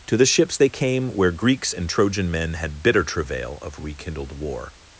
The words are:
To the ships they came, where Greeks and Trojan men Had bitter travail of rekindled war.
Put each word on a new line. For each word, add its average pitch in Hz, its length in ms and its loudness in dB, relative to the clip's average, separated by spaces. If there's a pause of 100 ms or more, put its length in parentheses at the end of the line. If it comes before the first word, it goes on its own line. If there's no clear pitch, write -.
To 113 100 2
the 131 80 8
ships 165 320 2
they 139 140 6
came, 127 440 -2
where 92 180 4
Greeks 113 440 0
and 87 160 -4
Trojan 101 400 2
men 82 240 -2
Had 76 300 -8
bitter 90 200 6
travail 69 600 -4
of - 180 -12
rekindled 73 540 -8
war. 67 400 -8 (260)